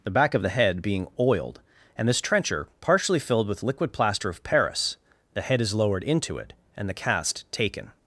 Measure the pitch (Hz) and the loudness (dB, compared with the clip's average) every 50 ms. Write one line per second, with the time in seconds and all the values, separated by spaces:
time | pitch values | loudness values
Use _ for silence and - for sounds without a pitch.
0 | _ 104 92 127 147 147 - 117 95 92 92 127 117 98 90 90 90 104 101 92 | _ 0 2 2 2 4 2 0 0 0 0 2 2 2 2 -2 -2 -2 -2 -2
1 | 92 - _ - 123 131 117 87 62 60 64 - _ _ _ _ _ _ _ - | -4 -6 _ 0 2 2 2 2 0 -6 -12 -16 _ _ _ _ _ _ _ -2
2 | 110 117 123 - - - 208 202 - - 90 76 73 - _ _ - - 175 190 | 0 0 0 0 0 0 0 0 0 0 -4 -4 -4 -8 _ _ 2 4 4 4
3 | - - 190 151 - - 120 113 110 101 101 - - 120 135 - 170 - - - | 4 2 0 0 2 2 2 2 2 2 -2 -2 -2 -4 -2 -2 -4 -4 0 0
4 | 120 107 101 - - 95 87 - _ - 156 147 104 - - - - - - _ | 0 2 2 -2 -4 -6 -6 -6 _ 2 2 2 2 2 -2 -4 -6 -6 -6 _
5 | _ _ _ _ _ _ _ 104 - - 131 120 117 101 104 107 107 104 98 92 | _ _ _ _ _ _ _ -8 -2 0 0 0 2 0 2 2 2 2 2 0
6 | - 135 156 165 - - 82 60 55 - - _ _ _ _ - 104 95 90 - | 0 0 0 0 0 -2 -8 -8 -10 -12 -18 _ _ _ _ -8 -6 -6 -6 -4
7 | - 127 113 87 78 - - - - _ - - 113 98 - - - - - _ | -2 0 0 0 0 -4 -6 -8 -12 _ -2 -2 -2 -2 -2 -6 -14 -14 -20 _
8 | _ | _